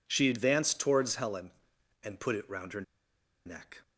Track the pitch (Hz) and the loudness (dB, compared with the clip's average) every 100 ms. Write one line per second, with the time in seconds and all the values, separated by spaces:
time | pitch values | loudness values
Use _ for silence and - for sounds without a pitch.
0 | _ - 135 120 127 143 151 - 143 135 | _ 2 2 4 4 4 2 0 2 4
1 | 127 - 120 95 90 _ _ _ _ _ | 2 -2 -4 -6 -10 _ _ _ _ _
2 | 107 95 - 107 - 95 92 101 95 _ | -12 -6 -2 -2 -4 -10 -8 -8 -10 _
3 | _ _ _ _ 87 82 - - _ | _ _ _ _ -16 -16 -16 -20 _